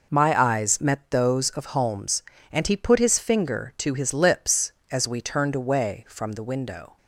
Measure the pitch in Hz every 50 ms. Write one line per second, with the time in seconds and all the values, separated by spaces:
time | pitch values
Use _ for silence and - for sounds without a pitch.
0 | _ _ 147 143 147 156 147 - 127 120 113 110 107 104 - - 147 143 139 139
1 | _ _ - 127 123 123 127 131 131 - - 143 135 - - 143 127 117 104 98
2 | 104 - - - _ - _ - - _ - 151 156 - 202 196 - - 240 233
3 | 240 226 - - - - 226 220 180 139 117 107 110 123 _ - - 151 131 131
4 | 139 123 - 139 170 180 135 - _ - - - - - _ _ _ _ - 131
5 | 123 123 120 120 - - - 147 143 143 139 135 123 123 139 139 120 104 95 -
6 | - - - - 113 110 107 113 110 120 127 135 131 107 90 85 64 - - _
7 | _